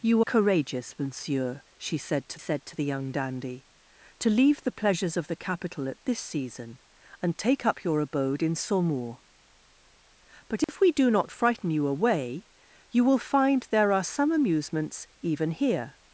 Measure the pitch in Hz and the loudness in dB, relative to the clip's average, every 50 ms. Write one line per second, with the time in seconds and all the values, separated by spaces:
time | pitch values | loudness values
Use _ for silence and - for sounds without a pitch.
0 | - 226 233 226 226 - - 226 202 202 196 170 139 - - 127 120 - - - | 4 4 4 4 4 4 4 4 4 4 4 2 2 0 -4 -6 -6 -8 -6 -6
1 | 143 139 127 - - - 143 135 131 123 123 139 _ _ _ _ - - 170 143 | -6 -4 -4 -8 -6 -2 -2 0 0 -2 -4 -8 _ _ _ _ -8 -6 -6 -6
2 | - - 170 139 - - - - - - 156 143 _ - - - 147 143 139 135 | -2 -2 -2 -4 -2 -6 -16 -12 -6 -4 -4 -4 _ -10 -6 -4 -4 -4 -4 -4
3 | 135 135 127 143 135 131 131 127 123 127 123 131 _ _ _ _ _ _ _ _ | -6 -4 -4 -4 -4 -4 -6 -6 -8 -8 -10 -12 _ _ _ _ _ _ _ _
4 | - - _ _ - 226 214 226 262 285 294 - _ - - - 208 208 190 - | -20 -20 _ _ 0 2 4 6 6 4 4 2 _ -6 -4 0 0 0 0 0
5 | 196 170 - 180 156 - 170 _ - - 185 - - 170 - - 135 135 131 _ | -2 -2 -2 -4 -4 -4 -8 _ -4 -6 -6 -4 -6 -8 -6 -6 -6 -6 -8 _
6 | _ - 240 - - - - 147 131 123 - - 120 117 117 - _ _ _ _ | _ -4 -4 -4 -6 -6 -6 -6 -6 -6 -8 -12 -14 -14 -16 -20 _ _ _ _
7 | - - - - - 175 165 - - 226 277 - - 233 - - - 180 156 151 | -20 -20 -10 -4 -4 -4 -2 0 0 0 0 2 2 -2 -2 0 -2 0 0 0
8 | 151 139 - 147 135 135 139 147 165 160 165 - - - 208 185 175 170 151 127 | 0 0 0 -2 0 0 0 0 0 -2 -2 -4 -2 -2 0 0 2 0 0 -2
9 | 120 117 117 - _ _ _ _ _ _ _ _ _ _ _ _ _ _ _ _ | -4 -8 -10 -14 _ _ _ _ _ _ _ _ _ _ _ _ _ _ _ _
10 | _ _ _ _ _ _ - - _ _ 233 202 302 - - - 392 370 302 - | _ _ _ _ _ _ -20 -20 _ _ -2 -2 -2 -4 2 2 2 4 4 4
11 | 262 247 220 202 - - - - 240 240 233 - - 175 156 151 147 139 139 147 | 4 4 4 2 0 -2 -4 0 0 0 0 0 -2 -2 0 0 0 0 0 2
12 | 208 240 208 156 131 120 123 170 - _ _ _ _ _ - - _ _ - 240 | 2 2 2 0 -2 -4 -8 -10 -12 _ _ _ _ _ -20 -20 _ _ 0 2
13 | 240 262 269 240 - - - 277 269 269 277 262 - - - 214 214 202 196 190 | 4 4 4 2 2 2 2 2 4 4 2 0 0 0 2 2 4 4 2 2
14 | 180 - - - 285 302 330 311 285 202 160 156 147 - - 156 156 151 - - | 0 -2 -2 0 0 2 2 2 2 2 2 0 -2 -2 -2 -4 -4 -4 -8 -14
15 | - _ _ _ - 170 156 139 156 160 160 - 277 269 196 139 117 139 - _ | -16 _ _ _ -2 -2 0 0 0 -2 0 0 0 0 0 0 -2 -8 -12 _
16 | _ _ | _ _